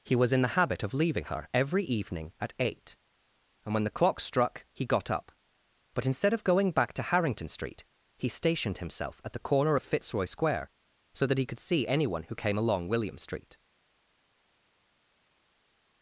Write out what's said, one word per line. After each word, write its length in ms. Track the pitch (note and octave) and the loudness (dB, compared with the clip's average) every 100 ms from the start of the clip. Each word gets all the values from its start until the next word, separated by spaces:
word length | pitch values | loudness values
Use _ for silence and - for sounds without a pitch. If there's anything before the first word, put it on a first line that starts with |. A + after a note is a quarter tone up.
He 120 | - | 0
was 180 | B2 B2 | 2 4
in 80 | B2+ | 4
the 140 | B2+ | 2
habit 280 | - E3 F2 | 2 0 0
of 100 | G2+ | -2
leaving 320 | C3+ E3+ A#2 | 0 0 0
her 220 | D2 D2+ - | -4 -6 0
every 300 | B2 C#3 F#3 | 0 2 0
evening 500 | F3 A2+ - E2+ D#2+ _ | 0 -2 -2 -6 -6 _
at 120 | - - | -10 -2
eight, 360 | B2 - - - _ _ _ _ _ _ | -4 -4 -18 -20 _ _ _ _ _ _
and 80 | - | -2
when 100 | G#2+ | 0
the 140 | G#2+ - | 0 2
clock 220 | F3+ - | 2 2
struck 460 | - B2+ A#2+ - - | -2 0 0 -2 -20
he 100 | - | -8
got 280 | B2 A2 - | 0 0 0
up; 200 | F2+ - _ _ _ _ _ _ | -4 -4 _ _ _ _ _ _
but 140 | - B2 | -2 0
instead 260 | C3 G3+ | 2 2
of 100 | A3 | 2
going 280 | - F3+ G3 | 2 2 2
back 220 | D3+ A#2+ | 2 0
to 100 | - | -2
Harrington 440 | - F3+ D#3+ A2 D#2+ | 0 0 2 -2 -6
Street 380 | - C#2+ - - _ _ _ | -6 -6 -10 -20 _ _ _
he 100 | B2 | -2
stationed 520 | - E3 E3 G#2+ F2 | 0 0 0 -2 -4
himself 420 | E2 - C#2 - | -2 -2 -4 -8
at 100 | - | -10
the 120 | - | -10
corner 300 | - C3+ D3+ | 0 2 4
of 80 | C#3+ | 0
Fitzroy 420 | - D3+ - G#2+ | 0 -2 0 0
Square 480 | F2+ - D#3 G2 C2+ _ _ _ _ | -2 0 0 0 -6 _ _ _ _
so 120 | - C3+ | 0 2
that 140 | C3+ | 2
he 80 | B2+ | 0
could 120 | A#2+ | -2
see 280 | - C#3+ A2+ | 0 0 2
anyone 360 | C#3+ C#3 E2 | 2 2 -2
who 120 | D#2+ A2 | -6 -4
came 240 | G#2+ G#2 | 0 2
along 280 | A2+ F#2+ F2 | 2 2 0
William 300 | A#2 G2+ - | -2 -2 -4
Street. 400 | - - _ - _ _ _ _ _ _ _ _ _ _ _ _ _ _ _ _ _ _ _ _ _ _ _ _ | -6 -8 _ -20 _ _ _ _ _ _ _ _ _ _ _ _ _ _ _ _ _ _ _ _ _ _ _ _